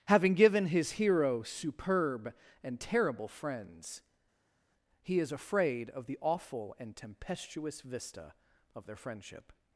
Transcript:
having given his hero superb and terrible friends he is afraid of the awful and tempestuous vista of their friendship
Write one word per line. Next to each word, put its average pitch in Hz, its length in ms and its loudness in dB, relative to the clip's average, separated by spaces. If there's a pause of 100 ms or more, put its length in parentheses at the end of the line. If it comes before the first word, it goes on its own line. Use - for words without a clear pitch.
having 190 280 6
given 202 340 8
his 160 260 2
hero 156 500 4
superb 143 880 -2 (300)
and 123 180 -8
terrible 135 480 0
friends 98 760 -10 (1000)
he 180 160 0
is 151 140 0
afraid 143 580 0
of 127 160 -10
the 135 140 -8
awful 143 580 -4
and 113 180 -12
tempestuous 151 840 -8
vista 113 540 -10 (400)
of 104 120 -12
their 107 100 -10
friendship - 560 -12 (220)